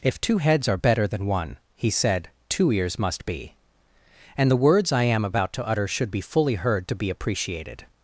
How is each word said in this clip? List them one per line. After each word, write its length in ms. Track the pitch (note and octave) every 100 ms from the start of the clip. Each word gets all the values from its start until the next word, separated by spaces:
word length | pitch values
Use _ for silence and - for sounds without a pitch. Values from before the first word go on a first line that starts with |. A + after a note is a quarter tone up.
"If 180 | C3+ -
two 200 | - A3
heads 280 | D3+ D#3 B2
are 100 | F#2+
better 320 | B2 A2 G#2
than 180 | F#2 G2
one," 320 | F#2+ E2 - _ _
he 140 | A#2
said, 400 | - A#2 F#2 - _ _
"two 240 | - F3+
ears 260 | G#2 F2+ -
must 280 | F#2+ - -
be; 300 | D#2+ - _ _ _ _ _ _ _ - -
and 120 | C3+
the 60 | B2+
words 360 | C#3 F#3+ F#3+
I 120 | B2+
am 220 | A#2+ A2 G#2
about 260 | G#2+ F#2+
to 140 | - A2
utter 200 | G#2+ G2+
should 240 | - A2+
be 100 | G2+
fully 340 | - D#3+ D3 G#2
heard 320 | A#2 G#2 F2+
to 80 | G2+
be 140 | G2+
appreciated." 760 | F2+ - G2 - E2+ D#2+ - - _